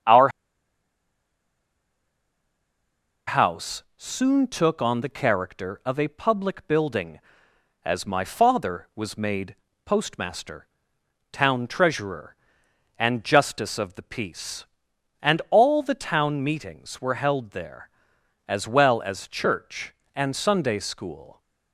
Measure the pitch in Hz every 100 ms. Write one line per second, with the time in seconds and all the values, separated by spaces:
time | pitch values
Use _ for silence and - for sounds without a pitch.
0 | - 117 135 - _ _ _ _ _ _
1 | _ _ _ _ _ _ _ _ _ _
2 | _ _ _ _ _ _ _ _ _ _
3 | _ _ - 143 101 85 - - _ _
4 | - - 262 277 262 - 160 160 117 120
5 | 123 - 127 98 92 - 92 104 131 131
6 | 147 - - 208 196 - _ 156 151 113
7 | 82 76 _ _ _ _ _ _ - 92
8 | 104 92 95 - 233 247 107 87 - -
9 | 107 - 107 98 95 - _ _ - 208
10 | - - 92 - - 76 _ _ _ _
11 | _ _ _ - 139 127 120 - 175 131
12 | 101 82 - _ _ _ _ _ _ -
13 | 117 120 - 147 - - 104 - 98 -
14 | - - 95 - - - - _ _ _
15 | _ _ 147 156 - 196 262 302 285 269
16 | - 160 147 147 135 156 98 76 64 -
17 | 127 117 143 143 110 92 80 62 - _
18 | _ _ _ _ - 101 110 127 139 113
19 | 95 95 - - 202 95 _ - - _
20 | _ - 139 131 - 196 131 104 - -
21 | 92 73 71 - _ _ _